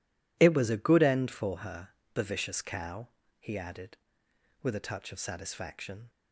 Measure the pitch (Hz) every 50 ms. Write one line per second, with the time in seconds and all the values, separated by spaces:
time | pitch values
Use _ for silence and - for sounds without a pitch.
0 | _ _ _ _ _ _ _ _ 165 175 160 143 123 107 113 101 - - 165 165
1 | 156 139 131 131 131 123 - - 113 98 90 - - 98 87 85 95 - _ _
2 | _ _ _ - 107 95 101 85 - - 95 - - - - 98 85 85 87 104
3 | 120 _ _ _ _ _ _ _ - - 107 98 87 87 85 - 92 104 - _
4 | _ _ _ _ _ _ _ _ _ _ _ _ - 135 107 104 - - 104 92
5 | - - 95 - - - 92 87 92 - - - 95 78 - - - - 95 101
6 | 117 117 _ _ _ _